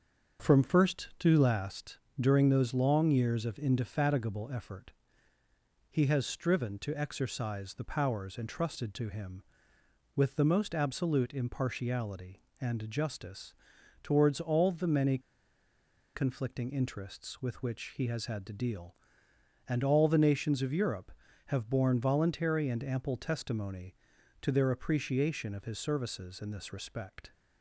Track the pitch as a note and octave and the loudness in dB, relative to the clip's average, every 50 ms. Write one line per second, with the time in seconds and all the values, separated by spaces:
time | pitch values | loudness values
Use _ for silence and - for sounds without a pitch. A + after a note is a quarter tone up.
0 | _ _ _ _ _ _ _ - - - C#3+ C3+ C3 - - F3+ F#3+ F3+ - - | _ _ _ _ _ _ _ -6 6 6 8 8 8 6 6 6 6 6 2 -6
1 | - - - - - E3+ D#3+ D3+ C#3 B2 A#2 G2+ F#2+ G2 - - - - - _ | -14 -16 -14 2 4 6 6 8 6 6 4 0 -2 -6 -8 -12 -16 -18 -20 _
2 | _ _ _ - A#2+ C3+ C#3 C#3 C#3 C#3 C3+ C3+ C3 A#2 B2+ B2+ B2+ C3+ D3 D#3 | _ _ _ 0 2 4 6 6 6 6 6 4 2 0 0 0 2 4 4 4
3 | D#3+ D#3+ C#3+ B2+ B2 A#2+ A#2 A#2 G#2+ A#2 G#2 - D3+ C3+ B2+ A#2+ B2 - - - | 4 4 4 4 2 2 0 0 -2 -4 -6 -2 0 2 2 2 0 -2 0 0
4 | C#3+ D3 C#3+ B2+ G#2 A2+ F#2+ G#2 G#2 C3 C3+ A#2 - - G2 F#2+ - - - _ | 2 2 2 0 -2 -4 -6 -6 -8 -6 -8 -8 -8 -8 -12 -12 -12 -18 -20 _
5 | _ _ _ _ _ _ _ _ _ _ _ _ _ _ _ _ _ _ _ D#3+ | _ _ _ _ _ _ _ _ _ _ _ _ _ _ _ _ _ _ _ 0
6 | D3+ C3+ D3+ C#3+ B2+ - - - - E3+ F#3 E3+ B2+ G#2 G2+ G2+ - C#3+ D3+ C#3+ | 2 4 4 2 0 -2 -8 -4 0 0 2 2 0 -4 -6 -6 -6 -6 -4 -4
7 | D3 - - - C#3 A#2+ - - A#2+ A2 G#2 G2+ G2 F#2 - - A2+ - - D3 | -6 -6 -4 -6 -4 -4 -4 -6 -4 -4 -4 -6 -8 -10 -10 -10 -10 -6 -2 0
8 | C#3+ C3+ A#2 G#2 F#2+ F#2+ - - A2+ A2 - - E3 D#3 - - B2 G#2+ - - | 0 0 0 -2 -6 -8 -8 -8 -8 -8 -4 -4 -4 -4 -4 -6 -8 -8 -6 -8
9 | A#2+ G#2 - A2 G2+ F#2 F#2 F#2 - _ _ _ _ _ _ _ _ _ _ _ | -8 -6 -6 -8 -8 -8 -10 -14 -16 _ _ _ _ _ _ _ _ _ _ _
10 | _ _ _ C#3 C#3 C3 - - D3 D3+ E3+ G3+ G#3 - F3 D#3+ D3 C#3 C3 - | _ _ _ 0 0 0 2 2 2 4 4 2 0 -2 -2 -2 -2 -2 -2 -2
11 | F3+ E3+ D3+ C#3 B2 - - C#3 A#2+ B2 - - C3 B2 - - B2+ A#2+ B2 B2 | -2 0 2 2 0 0 -2 -4 -4 -4 -2 -2 -2 -2 -2 -4 -4 -2 -2 -2
12 | A2+ G#2 G2 F2+ F#2 F#2 F#2 _ _ _ _ _ C3 B2 A#2 A2 A2 A2 G#2+ C#3 | -4 -6 -8 -10 -12 -14 -16 _ _ _ _ _ -4 -4 -4 -4 -6 -4 -2 -2
13 | D#3 D3 - - - F#2 F#2+ - - - _ _ _ _ _ - - - _ _ | -2 -2 -4 -10 -12 -12 -12 -14 -18 -18 _ _ _ _ _ -20 -20 -20 _ _
14 | - - D3 D3 D3 D3 C#3 - D#3+ D#3 D#3 D#3+ F3 G3 F3 D#3+ F#3 E3+ D3+ C#3+ | -4 2 4 6 6 6 4 2 -2 0 2 2 2 2 2 0 0 2 2 4
15 | C3+ C3+ C3+ C3 - _ _ _ _ _ _ _ _ _ _ _ _ _ _ _ | 4 2 0 0 -4 _ _ _ _ _ _ _ _ _ _ _ _ _ _ _
16 | _ _ _ - C#3+ C3 - - C3+ B2+ - - A#2+ B2+ C#3+ C#3 B2+ - - G#2 | _ _ _ -2 -2 -2 0 -2 -6 -6 -4 -6 -6 -4 0 -2 -2 -2 -2 -10
17 | F#2+ G2+ - - - - - - C3 B2 - - - A#2+ A2+ - - - - - | -10 -12 -14 -14 -14 -16 -12 -6 -6 -6 -6 -4 -6 -6 -6 -6 -10 -12 -6 -4
18 | C3 A#2 A#2 A#2 - - A2+ G#2 F#2+ - G#2 G2+ B2 B2 A2 F2+ F2 E2+ _ _ | -4 -2 -2 -4 -4 -6 -6 -6 -6 -10 -6 -4 -2 -2 -2 -4 -10 -14 _ _
19 | _ _ _ _ _ _ _ _ _ _ _ _ _ - B2 A#2+ C3+ C#3 D3 D3+ | _ _ _ _ _ _ _ _ _ _ _ _ _ -4 -2 0 4 4 6 6
20 | D#3 D#3 D#3+ D#3 D3+ D3+ D3 - - D3+ C#3+ B2+ C3+ C3 C#3 F3+ G#3 E3+ A2 F#2 | 6 6 6 6 6 6 4 4 2 0 0 0 0 -2 0 0 0 0 -2 -4
21 | - - - - _ _ _ _ _ - D3 C3 A2 G#2+ C3 C3 C3 C3 B2+ A#2+ | -8 -14 -20 -20 _ _ _ _ _ -4 -4 -4 -2 0 0 2 4 4 2 2
22 | A#2 C3 C#3 D3 D#3+ E3+ D#3 - E3 E3 D#3+ D#3 D3+ C3+ A#2 A#2 C3+ C#3 C3 C3 | 2 2 2 2 2 0 0 -2 -2 -2 0 0 -2 -2 -2 -4 -4 -4 -4 -4
23 | - C#3+ B2+ - - - D#3+ - - - A#2+ A2 G2+ G2 F#2+ F#2 F2+ F#2+ _ _ | -2 -4 -6 -4 -4 -6 -6 -6 -4 -4 -4 -4 -4 -6 -8 -10 -12 -14 _ _
24 | _ _ _ _ _ _ _ _ - D3 C3 C#3 C3+ C3 B2 - - - D#3 C#3+ | _ _ _ _ _ _ _ _ -4 0 2 2 2 2 0 -2 -2 -2 -2 -2
25 | - - C3+ B2+ C#3+ E3 D3+ - - G#2+ G2+ G2+ - A#2 G#2+ - - D3+ D3 C#3+ | 0 -2 -2 0 0 -2 -2 -6 -8 -8 -8 -8 -8 -8 -10 -6 -4 -4 -2 -2
26 | B2 A2 - - F#2 F2+ F#2 - G#2 G#2 G#2 F#2+ - - - G2 - - _ A#2+ | -4 -6 -8 -10 -12 -14 -12 -10 -10 -8 -8 -10 -10 -12 -12 -12 -14 -10 _ -10
27 | G2 F#2+ _ - - - _ _ _ _ _ _ | -10 -10 _ -20 -20 -20 _ _ _ _ _ _